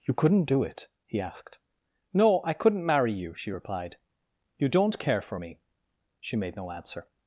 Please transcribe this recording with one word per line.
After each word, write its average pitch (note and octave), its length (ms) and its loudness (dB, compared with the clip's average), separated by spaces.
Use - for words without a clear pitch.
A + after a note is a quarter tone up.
"You B2+ 80 0
couldn't E3+ 300 4
do C3+ 180 2
it?" - 240 -8
he G#2 160 -4
asked. - 380 -12
"No, G3 320 4
I D#3+ 100 -2
couldn't G3 340 2
marry C3+ 260 4
you," F2 220 -6
she - 160 -8
replied. F2+ 460 -8
"You C#3 140 0
don't G3+ 280 2
care A#2 220 0
for - 180 -10
me?" E2+ 220 -12
She - 160 -8
made F2+ 200 -4
no F#2 140 -10
answer. - 380 -10